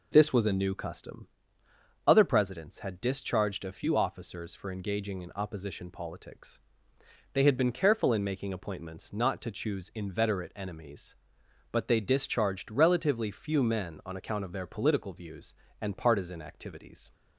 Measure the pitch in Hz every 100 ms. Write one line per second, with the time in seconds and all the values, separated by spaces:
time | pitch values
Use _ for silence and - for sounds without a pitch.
0 | _ 151 147 123 104 98 98 95 90 -
1 | - - - _ _ _ _ _ _ _
2 | - 180 180 120 95 87 78 - 98 90
3 | 123 135 - 117 107 98 95 - 147 131
4 | 92 - - 87 85 - 98 92 95 101
5 | 101 95 90 - 104 101 95 - 90 -
6 | 85 87 80 - - - _ _ _ _
7 | - - _ 139 143 127 127 - 196 220
8 | 143 110 101 95 101 92 - 90 80 80
9 | - 104 123 92 120 - 107 98 92 113
10 | 101 92 113 95 85 - 95 80 73 71
11 | - - _ _ _ _ _ 117 - 113
12 | 101 139 - - 104 95 - 110 165 180
13 | 156 117 107 - - 156 120 113 90 80
14 | 92 92 - 107 95 95 90 - 135 147
15 | 101 87 85 76 - - _ _ 107 98
16 | 120 110 87 87 78 - 104 85 71 -
17 | - _ _